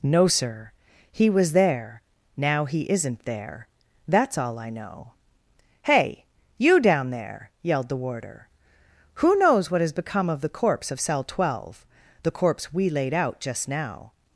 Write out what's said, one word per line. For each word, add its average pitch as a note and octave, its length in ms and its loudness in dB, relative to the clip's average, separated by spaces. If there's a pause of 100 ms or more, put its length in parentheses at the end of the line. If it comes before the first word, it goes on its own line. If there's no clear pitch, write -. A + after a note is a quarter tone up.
"No, E3 240 6
sir. A2+ 440 -2 (400)
He A3 180 4
was F#3+ 220 2
there... B2+ 500 2 (340)
now D3 300 0
he C#3+ 240 -4
isn't D#3 360 -2
there! A2 420 -10 (400)
That's A3 280 2
all B2 220 -4
I A2+ 140 -10
know! A2 420 -14 (720)
Hey! A#3+ 420 2 (320)
You E4+ 220 6
down D3 320 4
there!" G#2+ 400 -12 (100)
yelled C#3+ 260 0
the C3 140 -4
warder: A2+ 460 -10 (760)
"Who F4+ 140 6
knows C4+ 340 4
what E3+ 120 0
has D#3+ 120 0
become F#3 340 -2
of D#3 140 -4
the D3+ 80 -4
corpse - 400 -2
of C3 100 -8
cell C#3+ 240 -2
twelve? C3 600 -4 (400)
The E3 80 0
corpse - 420 -2
we F#3 160 0
laid C#3 240 -2
out D#3+ 260 -2
just - 300 -6
now?" C3+ 440 -8 (220)